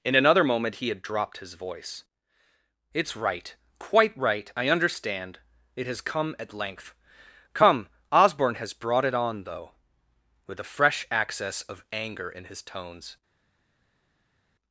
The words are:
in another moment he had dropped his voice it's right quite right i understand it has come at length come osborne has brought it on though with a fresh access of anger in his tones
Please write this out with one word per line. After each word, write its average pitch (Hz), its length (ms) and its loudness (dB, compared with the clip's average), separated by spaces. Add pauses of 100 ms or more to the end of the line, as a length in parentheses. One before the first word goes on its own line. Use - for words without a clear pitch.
in 127 120 0
another 151 280 6
moment 117 320 2
he 123 140 -4
had 98 120 -6
dropped 107 360 -4
his 90 160 -14
voice 85 520 -12 (880)
it's 160 220 -4
right 101 400 -4 (240)
quite 220 380 2
right 110 380 0
i 123 140 0
understand 110 720 -2 (360)
it 127 120 -6
has 123 140 -6
come 156 380 -4
at 113 140 -12
length 101 400 -8 (600)
come 151 360 6 (220)
osborne 143 440 6
has 104 180 -10
brought 120 320 2
it 131 100 0
on 113 280 -2
though 85 280 -12 (760)
with 95 140 -12
a - 40 -10
fresh - 460 0
access 107 520 -2
of 92 300 -12
anger 107 360 -8
in 90 160 -12
his 98 180 -14
tones 87 540 -14 (1500)